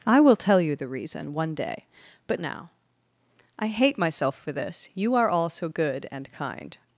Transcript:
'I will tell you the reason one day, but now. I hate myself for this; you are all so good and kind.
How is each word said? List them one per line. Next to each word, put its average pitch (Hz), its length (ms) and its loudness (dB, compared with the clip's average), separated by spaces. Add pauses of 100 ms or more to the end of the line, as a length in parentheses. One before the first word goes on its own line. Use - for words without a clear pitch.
'I 247 140 6
will 277 140 10
tell 190 260 4
you 151 140 0
the 139 120 -8
reason 131 460 -8
one 160 200 -2
day, 127 300 -6 (440)
but - 120 -2
now. 170 320 -10 (880)
I 214 100 -2
hate 226 300 2
myself 156 400 0
for - 140 -10
this; - 420 -8
you 220 220 -2
are 233 140 2
all 170 200 2
so 165 200 -6
good 151 440 -2
and 135 220 -12
kind. - 440 -8 (200)